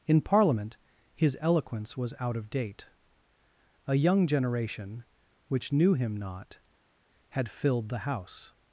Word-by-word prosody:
In 155 0 +7
Parliament 135 - +3 0.4
his 155 -4 +2
eloquence 135 -9 0
was 125 -1 -3
out 120 -1 -2
of 110 -2 -7
date. 120 -7 -5 1.0
A 135 - +2
young 180 +6 +5
generation, 120 -6 -2 0.4
which 130 +1 -2
knew 170 +7 +6
him 115 -5 -2
not, 95 -2 -10 0.7
had 130 -4 -3
filled 120 -6 -1
the 120 -2 -4
House. 115 -11 -7
125 Hz, 130 wpm, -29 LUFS, 110-150 Hz, 1.0 s, In